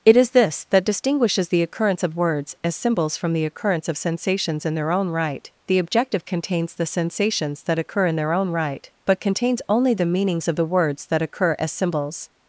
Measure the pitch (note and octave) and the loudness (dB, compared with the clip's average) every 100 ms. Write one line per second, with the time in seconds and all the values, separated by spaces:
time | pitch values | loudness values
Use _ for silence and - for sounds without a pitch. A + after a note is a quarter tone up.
0 | - A#3 B3+ B3+ F#3+ - - F#3+ G3 G3+ | 8 8 6 4 4 0 2 2 2 -2
1 | C4+ C#4+ A#3 - F3 E3+ E3 - G#3+ F3+ | 0 2 2 0 0 0 0 0 0 0
2 | E3+ E3 E3+ D3+ C#3 - E3+ - A#3+ G#3+ | -2 0 0 0 -4 -4 -4 -2 0 0
3 | D#3 - E3+ E3 D#3 - G#3+ E3+ - D3+ | -2 -2 -2 0 -2 -2 -2 -2 -2 -4
4 | F3 E3 - F#3+ - D3+ D#3+ D#3+ D3+ F3+ | -4 -2 -2 -2 -2 -4 -2 -2 -2 -2
5 | F#3+ E3 D#3+ C#3 - _ - F#3 E3+ A3 | -2 -2 -4 -6 -12 _ 0 0 2 -2
6 | C4 F3+ - F3 - F3 E3 - E3 F3+ | 0 -4 -2 -6 -2 -2 -2 -4 -4 -2
7 | E3+ - G#3 - D3+ C#3+ - E3 D#3+ G#3 | -2 0 -2 -2 -4 -4 -2 -2 -2 0
8 | F#3 D#3+ D#3 F3 F#3+ E3+ D3+ C#3 - _ | 0 2 0 0 0 -2 -2 -6 -14 _
9 | - F#3+ G3+ F#3+ B3 B3 - A3 C4 G3+ | 0 0 0 0 0 -2 0 2 2 2
10 | E3+ F#3 G3 E3+ D#3+ D#3+ E3 F3+ D#3 C#3+ | 2 2 0 0 0 0 0 2 0 -2
11 | - D#3+ D#3+ - F3 - D#3 - F3+ D#3+ | -2 -2 -2 0 0 0 -4 -2 -2 -2
12 | C#3+ - - _ | -4 -8 -10 _